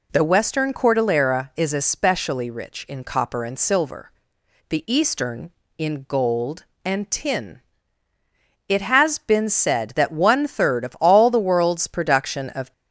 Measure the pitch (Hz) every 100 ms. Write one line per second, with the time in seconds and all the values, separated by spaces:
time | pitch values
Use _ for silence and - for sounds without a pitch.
0 | _ 147 156 185 220 277 269 262 247 220
1 | 220 156 131 131 135 - 160 147 - -
2 | 196 180 - 131 120 117 92 - - 139
3 | 127 131 120 123 117 131 - 196 139 -
4 | - _ _ _ _ _ _ 156 - 262
5 | 302 - 123 117 170 _ _ - 156 147
6 | 135 139 123 117 120 165 _ _ 185 196
7 | 202 - 302 202 101 - _ _ _ _
8 | _ _ _ _ _ _ _ 196 196 262
9 | 311 294 - 214 220 - 170 123 110 151
10 | 143 156 190 262 294 - 170 123 123 -
11 | 165 202 233 233 190 175 170 170 - -
12 | 156 135 - 143 135 135 127 _ _